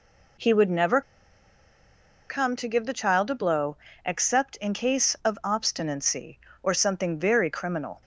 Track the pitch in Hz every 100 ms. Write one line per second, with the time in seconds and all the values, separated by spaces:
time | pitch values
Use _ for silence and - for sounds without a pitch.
0 | _ _ _ _ 233 214 196 170 170 262
1 | - _ _ _ _ _ _ _ _ _
2 | _ _ _ - 254 247 240 233 220 254
3 | 208 185 208 277 180 156 147 147 - -
4 | - 175 - 254 262 - 208 196 247 269
5 | - - 226 208 202 220 - - 160 139
6 | - 156 - - - - - 180 202 190
7 | 180 156 185 233 165 - 139 170 131 -